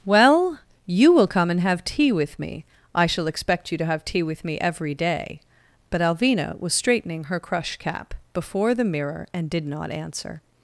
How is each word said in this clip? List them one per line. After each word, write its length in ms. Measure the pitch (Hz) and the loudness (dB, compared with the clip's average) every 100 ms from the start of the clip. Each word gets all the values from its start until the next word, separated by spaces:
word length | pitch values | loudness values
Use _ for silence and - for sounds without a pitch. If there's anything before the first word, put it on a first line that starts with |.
"Well, 540 | 190 208 254 320 359 302 _ _ | 4 6 8 6 2 -4 _ _
you 280 | - 175 294 | -4 6 8
will 140 | 349 | 8
come 260 | 190 190 175 | 6 2 2
and 100 | 175 | 2
have 220 | 185 175 | 0 -2
tea 280 | - - 285 | -4 0 2
with 280 | 185 147 - | 2 -2 -4
me. 260 | 151 - - _ _ | -10 -10 -16 _ _
I 100 | 170 | 0
shall 220 | 170 - 160 | 2 2 -4
expect 440 | - - 175 - | -4 -2 -2 -2
you 60 | 165 | -4
to 80 | |
have 200 | 160 156 | -2 -2
tea 180 | - 180 | -2 -2
with 220 | 160 160 | -2 -4
me 120 | 165 151 | -6 -4
every 360 | 175 160 156 | -4 -4 -8
day." 460 | 143 170 165 - 151 _ _ _ _ _ | -4 -2 -2 -6 -14 _ _ _ _ _
But 120 | 175 | 0
Alvina 580 | 170 165 254 220 143 - | 0 2 2 2 -2 -6
was 140 | 175 | -4
straightening 520 | - - 240 - 160 | -2 2 0 -2 -10
her 140 | 147 175 | -8 -8
crush 380 | - 175 - - | -4 -6 -6 -8
cap 360 | - - - - _ | -8 -8 -10 -14 _
before 420 | 180 170 190 214 | -8 -4 -2 0
the 80 | 247 | 0
mirror, 440 | 226 151 143 160 - | 0 -2 -6 -8 -8
and 160 | 180 160 | -6 -4
did 160 | 170 | -4
not 260 | 147 147 160 | -4 -8 -6
answer. 500 | 160 160 - - 156 _ _ | -8 -8 -10 -10 -14 _ _